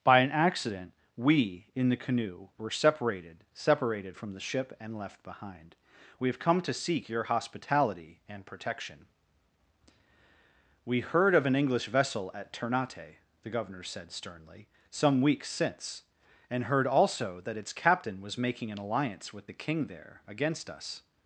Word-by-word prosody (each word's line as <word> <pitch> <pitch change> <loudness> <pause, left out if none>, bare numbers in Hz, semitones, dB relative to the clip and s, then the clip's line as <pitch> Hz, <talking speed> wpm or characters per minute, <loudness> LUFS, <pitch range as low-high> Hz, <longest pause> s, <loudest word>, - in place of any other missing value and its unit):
By 130 -1 +10
an 130 +2 +2
accident, 125 - +1 0.2
we 115 - +3
in 125 -1 +3
the 125 - +4
canoe 105 -8 -3
were 110 0 -8
separated 115 - +1
separated 115 - +1
from 105 -4 -10
the 95 - -13
ship 130 +6 -4
and 110 0 -10
left 100 -2 -11
behind. 90 -5 -15 0.4
We 130 - 0
have 125 0 -1
come 170 +2 +4
to 150 -7 -3
seek 170 +7 -2
your 115 0 -2
hospitality, 115 - 0
and 105 -1 -14
protection." - - -8 1.8
"We 125 0 +1
heard 175 +7 +5
of 140 - +7
an 130 -1 +4
English 135 -4 +2
vessel 135 -8 +1
at 100 -1 -11
Ternate," 125 +2 -4 0.2
the 110 - -10
governor 100 -6 -5
said, 85 -1 -9
sternly, 85 +4 -12 0.2
"some 140 -4 +4
weeks 145 +2 +3
since; - - -3 0.5
and 125 0 -2
heard 135 -1 +3
also 95 - +3
that 110 +4 -7
its 105 -1 -7
captain 165 - +3
was 100 0 -8
making 125 -2 -3
an 100 - -8
alliance 110 - -3
with 100 -1 -16
the - - -14
king 155 -1 -2
there, 90 -6 -17
against 150 +10 -3
us." - - -10
115 Hz, 160 wpm, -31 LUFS, 100-135 Hz, 1.8 s, By